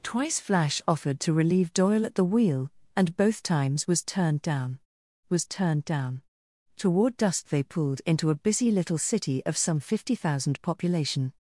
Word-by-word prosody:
Twice 275 +7 -1
Flash 170 -8 +1
offered 145 -4 0
to 170 - +1
relieve 165 +2 +3
Doyle 210 +4 +3
at 245 - -8
the 195 - +3
wheel, 180 - +2 0.3
and 185 -4 +2
both 210 +2 +2
times 145 -3 0
was 170 -3 +2
turned 160 -6 0
down 130 -5 -4 0.5
was 175 -3 +1
turned 160 -6 -1
down. 135 -5 -4 0.6
Toward 210 +6 +2
dusk 205 -9 0
they 145 -3 +1
pulled 140 -4 -3
into 160 -1 +2
a 155 - +2
busy 215 - +2
little 175 -4 0
city 145 - -1
of 160 - -2
some 160 -3 +2
fifty 220 - -2
thousand 145 -6 -2
population. 160 -6 -1
165 Hz, 165 wpm, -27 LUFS, 145-195 Hz, 0.6 s, relieve